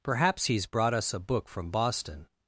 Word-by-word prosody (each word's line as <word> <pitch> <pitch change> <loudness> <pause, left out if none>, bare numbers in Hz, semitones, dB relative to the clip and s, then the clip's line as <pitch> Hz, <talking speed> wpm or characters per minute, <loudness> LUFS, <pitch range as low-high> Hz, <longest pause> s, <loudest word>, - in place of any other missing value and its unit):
Perhaps 170 +8 +2
he's 110 -7 +1
brought 115 +4 +1
us 110 -3 +1
a 105 - -5
book 110 +6 -3
from 85 -3 -9
Boston." 110 -9 -2
110 Hz, 195 wpm, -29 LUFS, 95-120 Hz, -, Perhaps